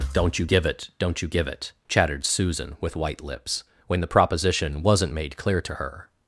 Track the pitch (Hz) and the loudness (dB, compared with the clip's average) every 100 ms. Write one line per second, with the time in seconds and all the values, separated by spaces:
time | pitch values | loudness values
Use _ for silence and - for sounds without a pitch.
0 | - 92 87 - 85 92 80 - - _ | 2 2 2 2 4 4 4 -2 -12 _
1 | 90 85 87 85 80 - - _ _ - | -2 0 0 0 -2 -6 -12 _ _ 4
2 | 82 71 - - 92 80 - - 85 82 | 4 0 -2 2 2 0 -4 -4 -4 -2
3 | 78 71 71 67 - - - _ - 90 | -2 -2 -8 -8 -6 -6 -8 _ -2 0
4 | 85 101 92 85 90 - 76 76 92 101 | 0 0 0 0 0 0 -4 0 2 2
5 | 85 78 76 - 101 92 - 76 69 - | 0 -4 -8 -6 -2 -2 -4 -8 -8 -10
6 | - _ | -20 _